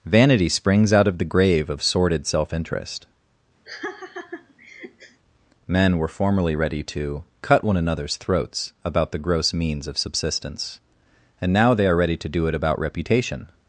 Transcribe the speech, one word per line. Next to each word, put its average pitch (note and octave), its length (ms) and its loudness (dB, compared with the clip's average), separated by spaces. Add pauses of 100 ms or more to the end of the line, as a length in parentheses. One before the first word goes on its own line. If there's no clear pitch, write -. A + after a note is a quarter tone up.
Vanity G#2+ 440 4
springs G2+ 420 4
out G2+ 160 6
of F2 120 -2
the F#2 60 0
grave E2 440 2
of D2 140 -6
sordid E2+ 420 0
self - 280 -2
interest. - 520 -6 (2750)
Men F#2 300 2
were D#2+ 100 -2
formerly G2 480 0
ready D2+ 260 -2
to. D2 400 -6 (200)
cut - 200 4
one G#2 140 2
another's D#2+ 400 -2
throats - 560 -4 (120)
about D#2+ 280 0
the D#2+ 80 -6
gross D#2+ 340 -2
means D#2 320 -4
of C#2+ 100 -8
subsistence, - 840 -8 (600)
and F#2 120 0
now A2+ 200 4
they G#2 140 2
are F2+ 100 4
ready E2+ 200 2
to - 120 -10
do D#2+ 200 -2
it D#2 80 -2
about D#2 240 -2
reputation. E2 680 -4 (180)